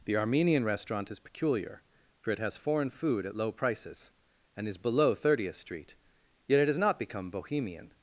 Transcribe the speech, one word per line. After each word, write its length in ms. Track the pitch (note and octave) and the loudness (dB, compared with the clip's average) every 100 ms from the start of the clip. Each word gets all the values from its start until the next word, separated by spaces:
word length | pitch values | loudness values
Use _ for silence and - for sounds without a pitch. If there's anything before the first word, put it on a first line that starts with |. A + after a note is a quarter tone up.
The 120 | - G#2+ | 0 0
Armenian 460 | A2 C#3 F3 D3+ | 2 4 4 4
restaurant 480 | A2 G2+ - G#2+ G2 | 2 -2 -2 -4 -4
is 80 | G#2 | -12
peculiar, 640 | - - D#3 A#2 - G#2 _ _ _ _ | -16 -2 0 0 -2 -12 _ _ _ _
for 120 | - | -4
it 80 | G2+ | -2
has 180 | G#2+ - | -4 -4
foreign 320 | D3 D3+ C#3 | -2 0 -2
food 360 | - D#3+ A2+ | -2 -2 0
at 120 | F#2 | -2
low 160 | G#2+ A2 | -4 -4
prices, 600 | G#2 B2+ G#2+ E2+ - - _ _ _ _ | 0 -2 -2 -8 -16 -20 _ _ _ _
and 140 | - G#2+ | -8 -8
is 80 | F2+ | -2
below 360 | A#2+ B2 D3 | 0 4 4
Thirtieth 440 | G#2 D3 C#3+ F#2 - | 4 2 2 0 -6
Street, 400 | - E2+ C#2+ - _ _ _ _ - | -12 -12 -12 -20 _ _ _ _ 2
yet 140 | C#3 | 4
it 80 | D3 | 4
has 100 | D3 | 2
not 220 | G#3 - | 0 0
become 300 | A2 G#2 F#2 | -6 -6 -6
Bohemian. 640 | F#2+ - D3 A2+ E2+ A#2+ _ | -8 -4 -4 -4 -8 -16 _